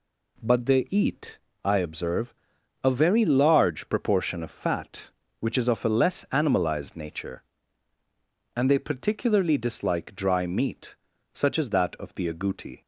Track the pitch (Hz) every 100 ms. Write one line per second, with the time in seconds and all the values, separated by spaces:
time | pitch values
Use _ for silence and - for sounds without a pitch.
0 | _ _ _ _ 110 123 120 135 123 202
1 | 143 - - - _ _ 98 101 85 78
2 | 85 90 123 _ _ _ _ _ 135 127
3 | 160 220 202 135 147 156 98 78 - 104
4 | - 95 - 87 80 - 165 143 - -
5 | - _ _ _ 113 131 120 117 113 110
6 | 165 - - 139 156 110 80 76 73 82
7 | 76 - 71 64 _ _ _ _ _ _
8 | _ _ _ _ _ - 131 139 - 135
9 | - 214 233 208 175 143 120 - 98 87
10 | - 95 95 92 90 95 131 - - -
11 | _ _ _ - 143 147 127 98 90 -
12 | 92 - 85 82 98 - - 64